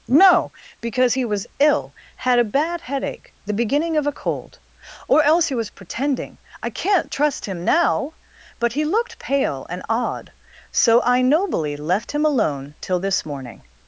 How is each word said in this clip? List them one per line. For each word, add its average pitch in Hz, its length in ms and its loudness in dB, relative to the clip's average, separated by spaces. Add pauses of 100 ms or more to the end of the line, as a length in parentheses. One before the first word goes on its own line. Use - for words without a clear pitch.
"No, 269 440 4 (300)
because 240 320 0
he 254 140 -2
was 208 200 -2 (140)
ill 160 340 2 (220)
had 247 240 2
a 240 60 4
bad 311 340 -2
headache 247 560 -6 (100)
the 202 80 -4
beginning 285 440 0
of 285 100 0
a 285 60 -2
cold. 139 480 -6 (480)
Or 294 140 4
else 320 260 2
he 277 60 -2
was 226 160 -4
pretending. 220 680 -4 (260)
I 240 60 -4
can't - 420 0
trust 285 360 -2
him 180 180 -6
now! 247 480 0 (480)
But 233 100 2
he 302 140 -2
looked 415 340 -2
pale 202 500 -2
and 180 200 -6
odd, 202 420 -2 (400)
so 233 320 4
I 254 180 2
nobly 254 540 0
left 160 380 -2
him 302 120 0
alone 151 540 0
till 180 220 -2
this 190 240 -4
morning. 135 380 -8 (240)